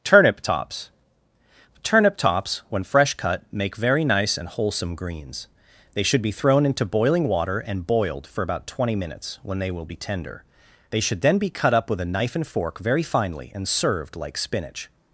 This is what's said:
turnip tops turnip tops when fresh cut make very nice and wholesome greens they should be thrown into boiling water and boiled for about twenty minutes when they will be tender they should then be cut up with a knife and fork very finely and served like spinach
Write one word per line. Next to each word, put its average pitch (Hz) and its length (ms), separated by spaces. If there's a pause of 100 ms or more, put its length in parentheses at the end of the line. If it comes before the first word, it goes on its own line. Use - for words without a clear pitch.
turnip 180 380
tops - 480 (920)
turnip 208 340
tops - 520
when 95 140
fresh 139 300
cut 90 380
make 98 240
very 127 280
nice 107 340
and 82 100
wholesome 98 460
greens 78 540 (460)
they 104 100
should 127 180
be 104 120
thrown 143 320
into 135 200
boiling 127 420
water 92 320
and 95 280
boiled 92 400
for - 160
about 85 240
twenty 120 280
minutes - 460
when 95 180
they 92 120
will 85 140
be 85 100
tender 82 480 (460)
they 110 100
should 90 220
then 151 160
be 107 120
cut 120 240
up 117 160
with 90 120
a 90 40
knife 95 300
and 165 100
fork 85 340
very 123 240
finely 90 500
and 98 140
served 92 480
like 73 220
spinach - 520 (240)